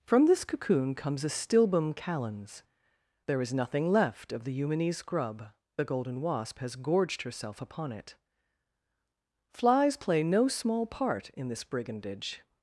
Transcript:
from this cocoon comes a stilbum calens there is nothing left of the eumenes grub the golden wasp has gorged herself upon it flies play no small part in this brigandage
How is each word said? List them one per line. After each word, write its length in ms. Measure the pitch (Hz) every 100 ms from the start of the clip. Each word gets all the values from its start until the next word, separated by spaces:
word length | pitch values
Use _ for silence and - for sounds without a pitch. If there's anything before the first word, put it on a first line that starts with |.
from 200 | - 240
this 180 | 302 359
cocoon 520 | - 294 - 156 131
comes 280 | 131 143 139
a 60 | 147
stilbum 640 | - - 226 220 180 156
calens 680 | 151 - 160 113 104 101 - _ _ _ _ _ _ -
there 140 | 135
is 120 | 120
nothing 380 | 131 123 143 165
left 420 | 214 151 - -
of 120 | 120
the 80 | 120
eumenes 500 | 131 143 156 170 170
grub 480 | - 170 117 110 107 _ _
the 100 | -
golden 360 | 143 131 123 127
wasp 380 | 165 131 110 -
has 180 | 127 123
gorged 460 | 131 180 175 -
herself 380 | 123 - 110 104
upon 300 | 131 - 151
it 240 | 107 - - _ _ _ _ _ _ _ _ _ _ _ _ _
flies 460 | - 240 262 285 269
play 260 | - 160
no 240 | 165 196 262
small 400 | - 226 226 226
part 440 | - 254 107 -
in 180 | - 127
this 160 | 113
brigandage 800 | - 127 117 110 101 98 - - _ _